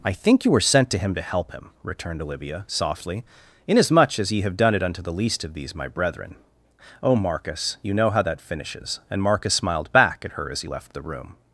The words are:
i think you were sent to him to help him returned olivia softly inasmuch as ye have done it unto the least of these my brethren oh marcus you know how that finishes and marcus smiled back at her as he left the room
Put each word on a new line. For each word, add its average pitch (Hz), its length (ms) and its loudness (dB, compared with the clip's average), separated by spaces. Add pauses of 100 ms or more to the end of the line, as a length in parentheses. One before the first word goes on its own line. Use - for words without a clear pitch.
i 98 100 -2
think 254 320 4
you 240 60 6
were 120 200 4
sent 131 200 6
to 104 60 0
him 98 160 0
to 85 80 -2
help 90 300 -4
him - 180 -16 (140)
returned 85 380 -8
olivia 73 460 -8
softly 87 560 -4 (440)
inasmuch 165 500 6
as 101 140 -2
ye 107 100 0
have 95 160 -2
done 113 160 6
it 95 100 2
unto 90 180 -4
the 85 120 -6
least 107 300 -2
of 78 100 -10
these 76 220 -10
my 69 120 -8
brethren 80 480 -4 (680)
oh 131 120 4
marcus 85 640 -4
you 101 140 -4
know 110 160 4
how 107 100 2
that 82 180 -2
finishes - 600 -10 (100)
and 98 140 -4
marcus 101 320 0
smiled 82 360 -2
back 117 320 4
at 104 100 -10
her 71 180 -8
as 71 100 -8
he 85 60 -12
left 69 260 -10
the 69 100 -12
room 76 340 -12 (180)